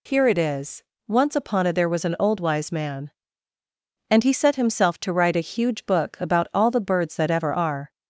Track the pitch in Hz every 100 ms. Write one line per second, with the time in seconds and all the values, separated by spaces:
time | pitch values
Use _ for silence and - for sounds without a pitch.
0 | - 269 262 170 160 139 139 - _ _
1 | - 220 285 294 - 196 180 170 170 170
2 | 170 165 202 208 170 151 151 160 151 139
3 | 147 _ _ _ _ _ _ _ _ _
4 | _ 220 247 262 285 277 233 - 180 -
5 | - 175 175 170 160 - 240 226 - 180
6 | 143 - 156 175 - 190 226 240 190 185
7 | 165 - 156 165 156 165 165 143 139 _